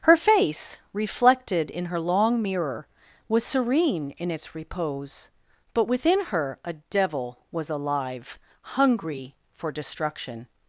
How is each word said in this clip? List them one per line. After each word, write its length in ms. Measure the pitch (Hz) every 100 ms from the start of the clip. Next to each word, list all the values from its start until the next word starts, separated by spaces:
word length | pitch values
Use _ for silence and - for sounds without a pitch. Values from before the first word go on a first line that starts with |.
Her 140 | -
face, 600 | 330 - 427 170 156 - - _
reflected 760 | 202 214 - 247 254 - 175 156
in 160 | 180
her 140 | 175 175
long 420 | 165 185 220 240
mirror, 460 | 202 190 151 120 - _ _ _ _
was 180 | 226
serene 680 | - 262 240 285 339 175 143
in 200 | - 175
its 240 | 160 -
repose, 760 | 160 160 180 160 139 139 - - _ _ _ _
but 140 | 233 214
within 380 | 247 311 381
her 340 | 349 180 139 -
a 80 | 175
devil 640 | 156 _ 202 190 151 123 120 _
was 180 | 165 156
alive, 720 | 151 143 143 131 127 117 - _ _
hungry 760 | - - 269 233 160 135 131 _ _
for 180 | _ 160
destruction. 760 | 147 143 - 151 - - 117 123 _